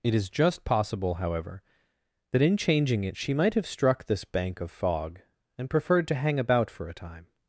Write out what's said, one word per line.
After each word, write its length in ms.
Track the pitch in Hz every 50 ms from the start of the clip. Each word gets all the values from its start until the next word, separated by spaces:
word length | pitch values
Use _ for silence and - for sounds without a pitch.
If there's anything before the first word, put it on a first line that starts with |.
| -
It 120 | 117 110
is 160 | 110 98 -
just 320 | - - 151 180 170 - _
possible, 520 | - 123 107 107 - - 98 95 92 85
however, 460 | 82 92 85 85 82 82 92 92 95 _ _ _ _ _ _ _ _ _ _ _ _ _ _
that 100 | - 127
in 160 | 139 170 202
changing 460 | 202 - - 156 151 147 131 123 104 95
it 120 | 95 95
she 200 | - - - 139
might 180 | 143 170 220 -
have 140 | 226 170
struck 380 | - - - 143 131 127 - -
this 200 | - 107 92 -
bank 340 | _ - 92 90 92 90 -
of 120 | 85 82
fog 500 | - - - 90 85 78 78 80 87 90 _ _ _ _ _ _ _
and 120 | - 127 127
preferred 380 | - 156 - - 180 180 165
to 80 | - 156
hang 240 | 131 139 151 147 139
about 320 | 120 120 123 120 113 -
for 160 | - - 82
a 60 | 82
time." 340 | 85 - 90 85 82 82 85 _ _ _ _